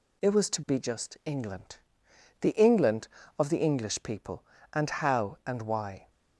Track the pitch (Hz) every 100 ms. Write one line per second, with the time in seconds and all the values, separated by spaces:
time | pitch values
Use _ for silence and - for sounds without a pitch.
0 | _ _ 196 208 196 - 147 131 - 113
1 | - - - 143 110 92 - - _ _
2 | _ - - _ - - 220 226 123 110
3 | - - - - 147 165 160 139 107 -
4 | - 104 - 92 _ - - 151 151 -
5 | 151 127 101 - - 123 110 110 104 95
6 | - _ _